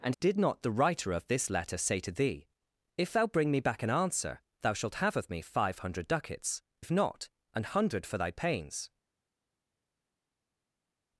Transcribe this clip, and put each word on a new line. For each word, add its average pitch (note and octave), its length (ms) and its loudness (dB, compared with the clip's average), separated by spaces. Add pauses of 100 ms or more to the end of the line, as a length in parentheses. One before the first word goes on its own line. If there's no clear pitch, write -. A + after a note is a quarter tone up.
and B2+ 200 0
'Did G2+ 180 2
not D#3+ 240 2
the A#2+ 100 0
writer C3+ 400 2
of E2+ 160 0
this C3+ 220 0
letter F2+ 280 -2
say G2 220 0
to F#2 120 -6
thee, F#2+ 340 0 (500)
If F3 160 -2
thou A3+ 160 2
bring D#3 240 2
me C3+ 80 4
back B2 240 0
an A2+ 60 2
answer, D3+ 520 0 (200)
thou G#2+ 120 2
shalt - 220 -4
have G3 200 0
of A#2+ 140 -2
me E2+ 100 -4
five G2 400 0
hundred F2+ 280 -4
ducats; - 540 -4 (180)
if - 100 -16
not, F3 380 0 (260)
an A2+ 100 -2
hundred F3 420 0
for - 120 -4
thy F2 140 0
pains?' A2 600 -4 (2250)